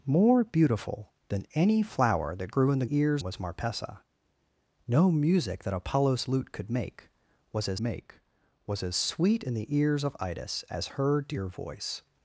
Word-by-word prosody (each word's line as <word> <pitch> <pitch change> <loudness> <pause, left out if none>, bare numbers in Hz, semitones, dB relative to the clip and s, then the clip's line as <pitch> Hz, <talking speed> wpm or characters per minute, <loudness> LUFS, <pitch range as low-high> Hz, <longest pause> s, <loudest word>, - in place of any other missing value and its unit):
More 215 - +6
beautiful 145 - +1 0.2
than 100 -1 -3
any 210 +8 +4
flower 115 - +1
that 95 -1 -8
grew 135 0 +4
in 135 - +2
the 130 - 0
ears 145 -1 +2
was 95 - -7
Marpessa. 100 +5 -6 0.9
No 160 +10 +5
music 150 - +1
that 100 - -2
Apollo's 130 +7 +1
lute 130 0 -1
could 110 - -8
make 125 0 -5 0.4
was 110 -1 -2
as 95 +1 -3
make 115 0 -6 0.4
was 100 -1 -4
as 90 0 -2
sweet 205 - +2
in 125 -3 -4
the 110 -1 -4
ears 145 0 +2
of 140 - -2
Idas 90 -2 -5
as - - -6
her 145 +1 +2
dear 140 -10 -6
voice. 95 - -7
130 Hz, 165 wpm, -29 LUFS, 100-150 Hz, 0.9 s, More